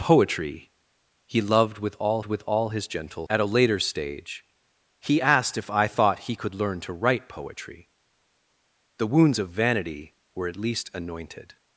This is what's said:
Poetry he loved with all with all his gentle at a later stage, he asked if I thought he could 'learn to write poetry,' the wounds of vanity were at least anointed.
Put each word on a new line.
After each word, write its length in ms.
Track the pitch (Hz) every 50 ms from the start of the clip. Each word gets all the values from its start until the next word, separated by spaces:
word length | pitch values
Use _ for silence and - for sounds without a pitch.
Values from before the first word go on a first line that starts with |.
Poetry 680 | - - 165 139 101 - - - 80 73 73 82 - _ _ _ _ _ _ _ _ _ _ _ _
he 140 | _ - 113
loved 360 | 104 101 110 110 113 107 104
with 180 | 101 104 104 - _
all 240 | 107 104 110 113 104
with 180 | 104 107 101 -
all 240 | - 107 110 113 107
his 180 | 107 110 95
gentle 400 | - - 82 78 82 - 87 80 -
at 100 | 107 107
a 60 | 104
later 320 | 101 104 123 127 113 107
stage, 680 | 92 - - - 85 73 71 71 - - - - - _ _ _ _ _ _ _ _ _ _ _ _
he 220 | - - 147 156
asked 340 | 127 143 147 131 120 - -
if 140 | 117 - -
I 160 | 104 104 107
thought 400 | 107 - - 113 101 92 - -
he 100 | - 117
could 200 | - - 104 95
'learn 240 | 95 104 101 95 87
to 120 | - -
write 380 | 90 85 101 123 131 107 - -
poetry,' 600 | - 78 71 - - - - - - 82 85 _ _ _ _ _ _ _ _ _ _ _ _ _ _ _ _ _ _ _ _ _ _
the 80 | - 117
wounds 320 | 107 127 160 165 151 127
of 120 | 110 98 90
vanity 640 | 87 101 113 120 120 107 85 85 78 73 78 - _ _ _ _ _
were 140 | 92 90
at 80 | 87 87
least 340 | 98 104 117 117 - - - -
anointed. 580 | 95 85 87 85 82 80 76 - 80 - - - _ _ _ _